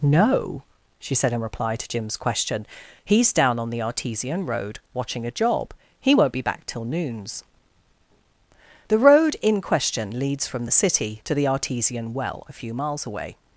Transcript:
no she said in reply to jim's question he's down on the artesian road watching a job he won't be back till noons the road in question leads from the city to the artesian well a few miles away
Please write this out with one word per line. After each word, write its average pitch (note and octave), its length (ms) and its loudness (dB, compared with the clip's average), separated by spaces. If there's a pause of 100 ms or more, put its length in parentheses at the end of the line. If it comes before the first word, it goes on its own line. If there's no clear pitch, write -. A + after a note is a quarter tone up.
no C#3+ 600 4 (360)
she - 140 -6
said A#2+ 200 0
in A#2 80 -2
reply A2+ 340 -4
to - 120 -10
jim's A2 300 -6
question A2+ 480 -2 (380)
he's A3+ 300 4
down B2+ 260 4
on A#2 100 -4
the A#2 120 -4
artesian B2 640 -4
road A2 340 -6 (140)
watching A#2+ 320 -6
a A#2+ 60 -4
job G#3+ 420 -2 (260)
he C#4 160 4
won't D3+ 180 4
be C3 80 -4
back - 240 -4
till A2+ 200 -8
noons A#2+ 580 -6 (1400)
the G#3+ 100 4
road D4 440 8
in G#3 200 2
question A#2 560 -2
leads C#3 300 -2
from A#2+ 180 -4
the A#2 80 -4
city A2 520 0
to D3+ 100 -4
the C#3 140 2
artesian A#2+ 680 -2
well A#2+ 340 -6
a - 60 -18
few A2+ 200 -10
miles D3 320 -6
away G2 320 -8 (180)